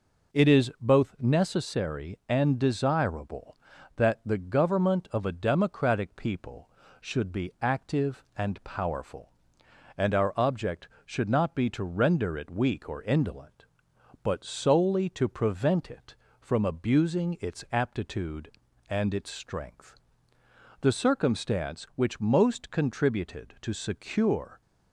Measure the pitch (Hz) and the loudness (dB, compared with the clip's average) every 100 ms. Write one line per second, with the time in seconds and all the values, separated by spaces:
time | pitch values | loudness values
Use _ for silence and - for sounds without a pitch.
0 | _ _ _ 143 147 139 120 - 117 135 | _ _ _ 4 8 8 6 -4 4 4
1 | 135 - 120 156 185 180 - - 87 73 | 4 0 2 2 2 -2 -4 -4 -4 -6
2 | 78 98 - 123 147 127 135 110 131 160 | -10 -12 -2 2 2 2 2 2 0 2
3 | 120 80 71 71 - _ _ - - - | 0 -4 -10 -12 -14 _ _ -20 -20 2
4 | 113 110 110 107 92 127 170 190 185 185 | 2 2 -2 -4 0 0 2 2 2 0
5 | - 113 98 87 113 147 196 - 131 107 | -2 -4 -4 -2 0 2 0 -2 0 0
6 | 95 - 117 95 - 60 - _ - _ | -4 -6 -6 -6 -10 -18 -20 _ -20 _
7 | - 135 98 95 90 _ 120 135 - 147 | -6 -4 -2 -4 -6 _ -2 -2 -4 -2
8 | 139 131 _ - 101 92 - - 90 69 | -2 -4 _ -6 -6 -6 -10 -6 -4 -4
9 | - 64 - _ _ _ _ - - - | -10 -18 -18 _ _ _ _ -20 -20 -2
10 | 101 98 98 - 127 120 107 85 - _ | 2 2 2 2 0 0 -6 -6 -14 _
11 | - - 110 131 165 - 123 - 92 87 | -8 -4 2 2 0 0 -2 -2 -6 0
12 | 131 175 98 78 76 87 131 95 - 73 | 2 2 0 -4 -8 -2 -2 -2 -8 -10
13 | 101 147 113 69 67 _ _ _ _ _ | 0 0 0 -4 -18 _ _ _ _ _
14 | _ - 110 90 - - 143 156 185 190 | _ -6 -4 -4 -6 -2 2 4 4 0
15 | 190 - 127 - 113 92 135 180 - - | -4 -2 -4 0 -2 0 0 0 -2 -20
16 | - - _ _ - 120 101 82 107 139 | -20 -20 _ _ -2 0 0 -2 2 2
17 | 165 175 175 170 90 - - 120 123 - | 2 0 -4 -4 -8 -8 -4 -2 -2 -4
18 | 101 101 82 78 - _ _ _ _ 101 | -6 -6 -6 -8 -12 _ _ _ _ -2
19 | 104 98 - - - 82 65 - - - | 0 -2 -6 -16 -10 -10 -10 -18 -20 -20
20 | _ _ _ _ _ _ - - 139 - | _ _ _ _ _ _ -20 -2 0 2
21 | 247 277 139 110 - 101 73 76 - - | 0 2 0 0 -2 -4 -4 -10 -14 -2
22 | 123 - 107 139 240 - - - 143 - | -2 0 2 4 4 0 -6 -2 -2 0
23 | 139 107 87 76 - - - 104 - 95 | 0 0 -6 -10 -16 -12 -8 -6 -6 -8
24 | - - 220 104 64 - _ _ _ | -4 0 2 0 -4 -18 _ _ _